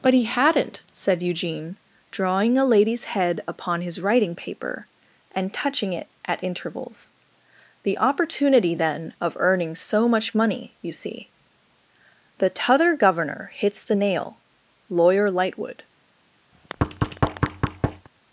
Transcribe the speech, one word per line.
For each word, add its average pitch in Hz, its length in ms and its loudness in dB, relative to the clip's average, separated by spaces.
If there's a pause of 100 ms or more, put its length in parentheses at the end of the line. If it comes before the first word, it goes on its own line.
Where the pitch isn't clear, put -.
'But 254 120 4
he 254 100 4
hadn't,' 262 680 0
said 175 300 -2
Eugene, 165 560 -4 (320)
drawing 196 480 2
a 269 80 4
lady's 226 400 2
head 175 420 0
upon 170 340 -4
his 170 200 -6
writing 196 340 2
paper, - 520 -8 (440)
and 190 220 -2
touching 214 400 -4
it - 160 -8 (160)
at - 180 -4
intervals, - 720 -8 (720)
'the 196 160 -2
opportunity 269 760 2
then 160 460 -2
of 170 200 -2
earning 175 360 2
so 220 320 2
much 220 260 0
money, 214 460 0
you 165 140 -8
see. - 380 -10 (1040)
'The 190 120 2
T'other 311 460 4
Governor 180 580 0
hits - 280 -2
the 214 140 0
nail, 196 480 -2 (480)
Lawyer 185 400 4
Lightwood - 540 -4 (2500)